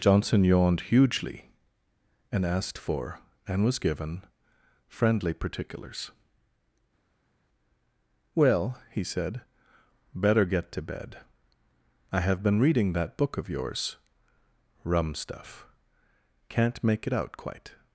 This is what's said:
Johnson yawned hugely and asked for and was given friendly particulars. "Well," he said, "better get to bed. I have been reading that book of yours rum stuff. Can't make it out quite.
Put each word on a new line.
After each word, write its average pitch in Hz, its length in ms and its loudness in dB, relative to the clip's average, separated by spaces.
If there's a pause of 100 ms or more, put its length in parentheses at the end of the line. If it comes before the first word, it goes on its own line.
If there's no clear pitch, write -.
Johnson 101 420 4
yawned 90 380 4
hugely - 640 0 (840)
and 95 120 0
asked 90 320 -2
for 73 460 -6 (260)
and 95 160 0
was 123 140 0
given 80 480 -4 (640)
friendly 110 440 0
particulars. - 800 -8 (2250)
"Well," 123 420 4 (140)
he 92 140 -4
said, 90 380 -6 (720)
"better 101 280 4
get 87 280 -2
to - 100 -6
bed. - 360 -12 (920)
I 92 120 0
have 95 200 0
been 104 160 2
reading 117 340 2
that 85 240 -2
book - 220 -2
of - 100 -8
yours 65 500 -6 (840)
rum 85 320 0
stuff. - 520 -14 (840)
Can't 117 340 0
make 110 240 0
it - 60 -2
out 101 260 -4
quite. - 400 -14 (180)